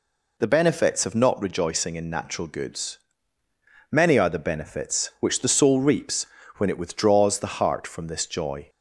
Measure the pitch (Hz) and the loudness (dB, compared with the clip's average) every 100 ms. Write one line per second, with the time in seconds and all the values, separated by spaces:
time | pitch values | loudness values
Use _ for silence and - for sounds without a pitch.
0 | _ _ _ _ 113 147 170 - 90 - | _ _ _ _ 0 4 2 4 0 2
1 | - 113 127 - 98 82 82 80 87 82 | -2 2 2 2 -4 -2 -2 -2 -4 -6
2 | 82 82 - - 82 73 65 - - - | -6 -6 -6 -8 -8 -8 -8 -8 -10 -12
3 | _ _ _ _ _ _ _ - _ 139 | _ _ _ _ _ _ _ -20 _ 2
4 | 170 127 87 80 85 78 76 - - - | 4 6 4 0 -4 -4 -6 -8 -4 -4
5 | - _ 107 - 123 - 143 131 139 104 | -4 _ -2 0 0 4 4 4 2 0
6 | - - - - - - 98 80 87 - | -2 -8 -8 -16 -20 -4 -2 -2 -8 0
7 | 107 104 104 - 104 - 90 69 - - | 4 4 4 0 -6 -2 -2 -2 -8 -12
8 | 82 80 - - 76 69 73 _ | -10 -8 -6 -4 -6 -8 -12 _